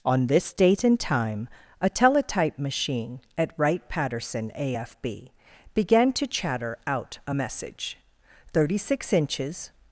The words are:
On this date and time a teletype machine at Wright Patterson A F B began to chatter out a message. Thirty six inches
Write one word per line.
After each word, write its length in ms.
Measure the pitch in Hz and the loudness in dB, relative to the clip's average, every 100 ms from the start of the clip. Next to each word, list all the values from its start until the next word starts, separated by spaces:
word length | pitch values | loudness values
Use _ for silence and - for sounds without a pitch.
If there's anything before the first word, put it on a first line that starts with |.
On 220 | 131 131 | 2 2
this 260 | 127 151 - | 4 2 0
date 320 | - 185 196 | 4 4 6
and 160 | 240 240 | 4 2
time 480 | - 135 110 107 120 - - _ | 0 -2 0 -4 -8 -14 -20 _
a 80 | 190 | -2
teletype 680 | - 254 285 277 202 160 - | 4 4 4 0 0 0 -2
machine 640 | 143 - - 127 117 127 _ - | -6 -4 -4 -4 -6 -12 _ -4
at 140 | - | -4
Wright 320 | - 147 175 _ | 0 0 0 _
Patterson 640 | 170 135 120 - 120 110 - | -4 -2 -4 -6 -6 -6 -6
A 180 | 139 | -4
F 220 | 120 113 - | -4 -8 -8
B 300 | 123 101 123 _ _ - - | -8 -8 -16 _ _ -20 -6
began 400 | - 196 226 254 | -4 4 4 4
to 120 | - 277 | 0 -4
chatter 520 | - 170 123 117 117 - | -4 -4 -4 -6 -8 -4
out 320 | 131 - - - | -4 -6 -14 -4
a 60 | |
message. 680 | 143 123 - - - - - _ _ _ - - | -4 -4 -6 -12 -10 -12 -12 _ _ _ -20 -4
Thirty 240 | 165 151 202 | 0 2 0
six 340 | - 277 - | -2 -4 2
inches 600 | 185 147 - 139 175 - _ _ | 2 2 -4 -6 -8 -16 _ _